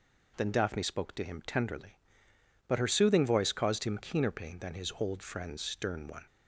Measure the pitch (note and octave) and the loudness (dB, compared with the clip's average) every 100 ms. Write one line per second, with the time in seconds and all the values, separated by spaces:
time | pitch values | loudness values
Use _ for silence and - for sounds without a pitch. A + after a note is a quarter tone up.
0 | _ _ _ - G#2 A#2 G#2 - F2 - | _ _ _ -2 0 2 2 0 -2 -4
1 | F#2 - F2 E2+ - C3 A#2 D2+ G2+ - | -6 -6 -6 -8 -2 0 0 -4 -12 -20
2 | _ _ _ _ _ _ - A#2+ B2 - | _ _ _ _ _ _ -2 0 2 6
3 | G#3 G3 C3 A#2 G2 - G#2+ A2 A2+ G#2 | 6 6 6 4 4 2 0 0 -2 -4
4 | - E3 B2+ - E2+ F2 F#2+ E2+ F2 - | -2 0 0 -2 -10 -8 -8 -6 -8 -4
5 | G2+ F#2+ - F2+ F2 D2 - - G2+ E2+ | -4 -4 -8 -8 -8 -8 -8 -4 -4 -4
6 | D2 - - _ | -10 -14 -18 _